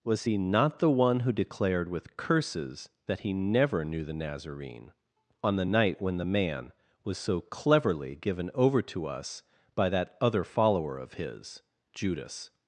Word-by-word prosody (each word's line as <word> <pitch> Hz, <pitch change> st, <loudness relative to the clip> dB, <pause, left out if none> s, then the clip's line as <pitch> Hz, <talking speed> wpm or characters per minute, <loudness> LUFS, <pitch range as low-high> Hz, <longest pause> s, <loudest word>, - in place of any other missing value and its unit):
"Was 110 Hz, -2 st, 0 dB
he 110 Hz, -3 st, +1 dB
not 105 Hz, +11 st, +3 dB
the 165 Hz, -, +5 dB
one 125 Hz, -3 st, +4 dB
who 125 Hz, +1 st, +2 dB
declared 95 Hz, -4 st, -1 dB
with 85 Hz, -2 st, -8 dB
curses 150 Hz, -, -1 dB, 0.2 s
that -, -, -3 dB
he 100 Hz, -, -3 dB
never 100 Hz, -, +2 dB
knew 80 Hz, +1 st, -5 dB
the 80 Hz, -, -8 dB
Nazarene, 70 Hz, -4 st, -9 dB, 0.5 s
on 100 Hz, -, +2 dB
the 95 Hz, -, 0 dB
night 100 Hz, +1 st, +3 dB
when 95 Hz, -2 st, -1 dB
the 90 Hz, -, -3 dB
man 90 Hz, -5 st, -1 dB, 0.3 s
was -, -, -4 dB
so 90 Hz, -, -1 dB
cleverly 85 Hz, -, +2 dB
given 90 Hz, +1 st, -4 dB
over 130 Hz, -1 st, +5 dB
to -, -, -7 dB
us -, -, -8 dB, 0.3 s
by 95 Hz, -, +3 dB
that 90 Hz, -1 st, -1 dB
other 120 Hz, -3 st, +3 dB
follower 95 Hz, -, +2 dB
of 65 Hz, -1 st, -13 dB
his, -, -, -10 dB, 0.3 s
Judas?" 95 Hz, -3 st, -5 dB
95 Hz, 165 wpm, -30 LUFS, 80-115 Hz, 0.5 s, the